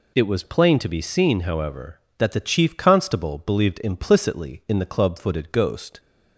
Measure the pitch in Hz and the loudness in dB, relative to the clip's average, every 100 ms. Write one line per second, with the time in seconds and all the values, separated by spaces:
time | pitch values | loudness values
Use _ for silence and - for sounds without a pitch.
0 | _ 131 104 95 - - 170 139 87 82 | _ 0 0 -2 -2 2 4 4 0 -6
1 | - - 180 104 85 80 78 67 62 - | -4 0 2 0 -2 -4 -4 -8 -14 -18
2 | _ _ 110 107 - - 165 - 185 190 | _ _ -2 -2 -2 0 0 2 4 4
3 | - 95 80 73 - 101 104 - 107 90 | 2 -4 -4 -6 -2 2 0 0 -6 -6
4 | - 202 - - 73 - - 101 90 - | 2 4 4 -6 -10 -12 -4 -2 -2 0
5 | 98 85 104 80 76 117 87 57 - - | -2 -2 -6 -6 -4 -2 0 -4 -14 -18
6 | _ _ _ | _ _ _